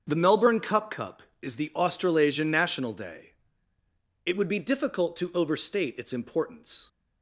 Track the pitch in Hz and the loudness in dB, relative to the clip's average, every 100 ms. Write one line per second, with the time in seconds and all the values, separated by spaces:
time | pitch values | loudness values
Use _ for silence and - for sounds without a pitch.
0 | - 156 175 202 233 226 - 208 214 - | -2 4 6 6 6 2 0 0 -2 -10
1 | 98 - - _ - 117 151 - 175 - | -10 -12 -20 _ -10 -6 -6 0 0 2
2 | 180 160 147 143 156 156 - - 123 104 | 2 4 4 4 2 2 2 0 -4 -6
3 | 92 76 - _ _ _ _ _ _ _ | -12 -14 -20 _ _ _ _ _ _ _
4 | _ _ - 190 185 208 151 269 277 - | _ _ -4 -2 -2 -2 0 0 0 0
5 | 170 - 180 180 156 151 - 202 147 - | -2 -2 -4 -2 0 0 0 0 -4 -6
6 | 117 123 117 165 - 113 - - - _ | -6 -6 -4 -4 -4 -8 -8 -8 -8 _
7 | _ _ | _ _